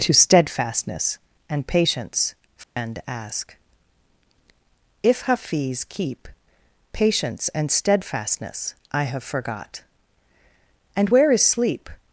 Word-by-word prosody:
To 165 Hz, -, +3 dB
steadfastness 145 Hz, -3 st, +4 dB, 0.3 s
and 145 Hz, -3 st, -5 dB
patience, 170 Hz, -3 st, +1 dB, 0.2 s
friend, 115 Hz, -1 st, -9 dB
ask 115 Hz, -4 st, -7 dB, 1.5 s
If 245 Hz, +3 st, +4 dB
Hafiz 150 Hz, -, -2 dB
keep 150 Hz, -, -8 dB, 0.6 s
Patience 215 Hz, -1 st, 0 dB
and 155 Hz, -1 st, -3 dB
steadfastness 195 Hz, -, -1 dB, 0.2 s
I 145 Hz, +1 st, 0 dB
have 135 Hz, -2 st, -6 dB
forgot, -, -, -8 dB, 1.1 s
And 200 Hz, +2 st, +1 dB
where 265 Hz, +4 st, +6 dB
is 230 Hz, -, +5 dB
sleep 240 Hz, 0 st, +2 dB
155 Hz, 95 wpm, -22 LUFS, 130-210 Hz, 1.5 s, where